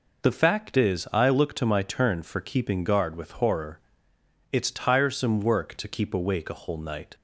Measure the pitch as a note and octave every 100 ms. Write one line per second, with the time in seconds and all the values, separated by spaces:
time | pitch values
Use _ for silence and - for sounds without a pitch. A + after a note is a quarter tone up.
0 | _ _ C3 - D#3+ G#3 - - A2 F2+
1 | - G#2 B2+ C3+ D3 - A#2 G2+ G2 -
2 | B2+ F2 D#2 F#2+ - B2+ A#2 F#2+ F2 G2+
3 | E2+ E2 D#2+ - A#2 F2 D#2 D#2+ _ _
4 | _ _ _ _ _ B2+ - - - B2+
5 | C#3 A#2+ A#2+ G#2+ G#2 G#2+ D#2+ - - -
6 | G#2 F#2+ F2+ F#2 D#2+ F#2+ - E2 D#2 D2+
7 | - -